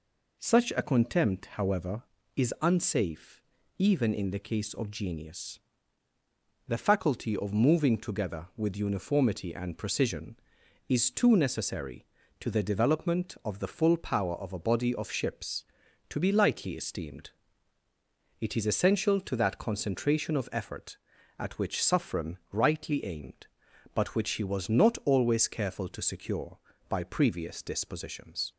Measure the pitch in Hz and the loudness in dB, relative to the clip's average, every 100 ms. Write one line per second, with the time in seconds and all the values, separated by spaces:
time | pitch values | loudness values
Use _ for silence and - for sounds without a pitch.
0 | _ _ _ _ - 240 240 - - 123 | _ _ _ _ 4 4 4 -4 2 2
1 | 117 180 127 95 - - 98 92 90 107 | 4 4 2 0 -6 -2 0 0 -2 -8
2 | _ _ _ - 120 - 165 180 - 139 | _ _ _ -2 -2 0 2 2 0 0
3 | 92 78 - - _ _ _ - 196 165 | 0 -4 -14 -20 _ _ _ 0 2 4
4 | 113 107 98 98 - 110 104 - 107 104 | 2 2 -2 -4 -2 -2 -2 -6 -8 -4
5 | 98 80 78 - - - _ _ _ _ | -4 -4 -8 -12 -14 -14 _ _ _ _
6 | _ _ _ _ _ _ - 117 - 208 | _ _ _ _ _ _ -6 0 2 4
7 | 156 123 110 104 101 104 123 165 143 110 | 2 0 -2 -2 0 4 6 6 4 2
8 | - 98 92 82 85 - 107 95 101 95 | 0 -2 -2 -4 -10 -4 -4 0 -2 -2
9 | - 143 127 98 87 - 90 - - - | 0 2 2 0 -6 -6 -6 -6 -4 0
10 | 123 82 80 - _ _ _ _ _ 123 | 0 0 -8 -16 _ _ _ _ _ 0
11 | - - 247 208 135 - - 90 69 60 | 0 4 6 6 4 0 -4 -4 -6 -10
12 | _ _ _ _ 123 104 98 98 123 156 | _ _ _ _ -2 0 0 2 2 2
13 | - 175 180 - 110 101 - - 165 165 | 0 -2 -4 -8 -8 -6 -8 0 2 2
14 | - 117 92 85 92 90 110 117 120 120 | 0 0 0 -4 -6 -4 0 2 2 -2
15 | 107 - 87 - - - _ _ _ _ | -4 -2 -4 -4 -10 -10 _ _ _ _
16 | _ 147 185 208 190 - 98 82 - - | _ 0 2 4 2 0 -8 -6 -8 -8
17 | 78 - - _ _ _ _ _ _ _ | -8 -10 -18 _ _ _ _ _ _ _
18 | _ _ _ _ 107 117 104 - 185 196 | _ _ _ _ -4 0 0 2 4 4
19 | - 202 - 113 104 - - 104 107 95 | 2 0 0 0 0 0 -4 -4 -4 -2
20 | 143 156 - 147 123 117 - - - - | 0 0 0 -2 -2 -6 -6 -12 -12 -20
21 | _ _ _ - - - 98 - - 175 | _ _ _ -10 -10 -4 -4 -2 0 0
22 | - 90 80 92 _ 101 131 160 - 143 | 0 -4 -4 -8 _ 2 2 0 -4 -4
23 | 101 80 69 - - _ _ - - - | -4 -8 -10 -16 -20 _ _ -20 -6 -2
24 | 104 117 107 - 98 98 92 113 226 - | 0 -2 -2 -4 -2 -2 2 4 4 4
25 | - 135 120 113 - - 101 - 92 - | 2 4 4 2 0 0 -4 -4 -8 -6
26 | - 92 - 95 69 - _ _ _ 95 | -6 -6 -4 -4 -4 -14 _ _ _ -4
27 | 90 - 135 87 82 - - - - 90 | -4 2 2 2 -8 -8 -6 -6 -6 -8
28 | 82 - - 85 - | -8 -12 -12 -8 -8